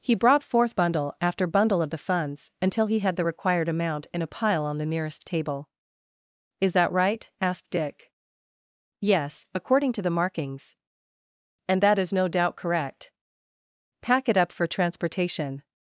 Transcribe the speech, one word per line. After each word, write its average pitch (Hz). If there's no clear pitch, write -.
He 240
brought 254
forth 233
bundle 165
after 175
bundle 196
of 147
the 160
funds, 156
until 202
he 214
had 185
the 170
required 170
amount 160
in 170
a 165
pile 180
on 147
the 151
nearest 156
table. 147
"Is 190
that 175
right?" 185
asked 180
Dick. -
"Yes, 175
according 262
to 196
the 175
markings." 165
"And 190
that 202
is 190
no 185
doubt 175
correct. 170
Pack 262
it 208
up 180
for 170
transportation." 170